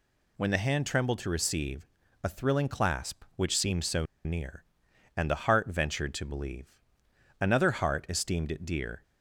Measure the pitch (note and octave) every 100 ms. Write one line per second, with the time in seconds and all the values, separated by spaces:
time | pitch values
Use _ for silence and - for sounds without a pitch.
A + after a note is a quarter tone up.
0 | _ _ _ - G2+ G#2 A#2+ C#3+ - C3
1 | B2+ A#2 G2 E2+ - D#2+ C#2 C2+ - _
2 | _ _ G2 - B2+ C#3 C#3+ - G2 C2+
3 | - - - - F#2 - G2+ F2+ - F2
4 | D#2+ _ D#2+ E2+ C2 - _ _ _ _
5 | _ - D#2 D2 - A2 G#2 F2 D2 -
6 | C#2+ - C#2+ C#2+ C#2 B1+ C2+ _ _ _
7 | _ _ _ _ G2 B2 F3+ A#2 E2 D2
8 | - E2+ - F2 D2+ D#2+ E2+ E2 A#1 A#1+
9 | _ _